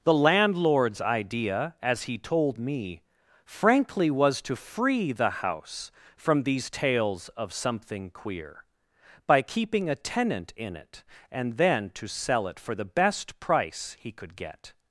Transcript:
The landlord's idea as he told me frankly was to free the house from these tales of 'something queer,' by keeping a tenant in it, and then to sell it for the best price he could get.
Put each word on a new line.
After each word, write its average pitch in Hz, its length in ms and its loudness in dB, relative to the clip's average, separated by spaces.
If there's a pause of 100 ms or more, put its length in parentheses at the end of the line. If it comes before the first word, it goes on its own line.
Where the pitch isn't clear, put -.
The 165 120 6
landlord's 156 840 4
idea 110 800 -2
as 120 240 -2
he 120 140 -6
told 151 400 0
me 117 460 -8 (420)
frankly 214 640 2
was 139 320 2
to 135 140 -4
free 233 560 -2
the 117 180 2
house - 640 -6 (260)
from 147 240 2
these 131 300 -2
tales 110 680 0
of 107 160 -8
'something 104 560 -6
queer,' 85 560 -10 (600)
by 139 160 6
keeping 208 480 -2
a 139 40 0
tenant 151 600 -4
in 101 200 -8
it, - 280 -18 (260)
and 123 280 -6
then 127 340 2
to - 160 -10
sell 110 400 0
it 87 120 -10
for - 140 -8
the 101 180 -8
best - 480 0
price - 600 -2
he 117 120 -10
could 87 240 -16
get. - 380 -12 (160)